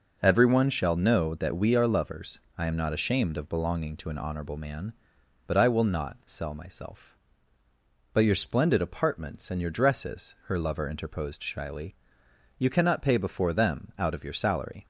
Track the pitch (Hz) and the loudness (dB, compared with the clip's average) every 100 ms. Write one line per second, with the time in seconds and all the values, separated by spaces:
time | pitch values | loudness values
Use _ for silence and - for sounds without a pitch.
0 | _ _ 95 92 123 127 135 - 87 85 | _ _ 4 6 6 6 2 2 2 4
1 | 98 110 80 80 78 82 107 120 117 104 | 4 4 2 -2 -2 0 2 4 4 2
2 | 78 80 85 - _ - 82 80 80 76 | 0 -8 -12 -16 _ -4 -2 0 -2 -2
3 | - 131 92 78 78 82 82 85 78 78 | -2 0 0 -2 -4 -2 0 -2 -4 -6
4 | 82 76 73 76 76 76 76 76 104 - | -6 -6 -6 -6 -6 -8 -8 -8 -8 -10
5 | _ _ _ _ - 90 123 113 113 82 | _ _ _ _ -2 2 4 4 2 0
6 | 71 - - - 78 76 92 - - - | -4 -10 -14 -8 -8 -8 -12 -12 -14 -14
7 | - _ _ _ _ _ _ _ _ _ | -20 _ _ _ _ _ _ _ _ _
8 | _ 113 113 98 - 117 165 123 87 - | _ 2 4 4 2 0 2 2 0 0
9 | 160 - 73 - - 90 85 82 135 127 | -2 -2 -10 -10 -6 -4 -2 2 2 2
10 | 67 - - - - 90 80 78 71 78 | -6 -10 -14 -20 -4 -2 -2 -2 -4 -4
11 | 78 - 73 - - - 73 71 85 - | -8 -6 -6 -6 -10 -8 -8 -8 -10 -14
12 | _ _ _ _ _ _ 131 - 175 147 | _ _ _ _ _ _ 0 2 2 0
13 | 139 120 92 - 87 82 110 69 - - | 2 0 0 -2 0 2 0 0 -10 -4
14 | 90 78 73 - 107 82 - - | -4 -2 -8 -2 -2 -2 -4 -12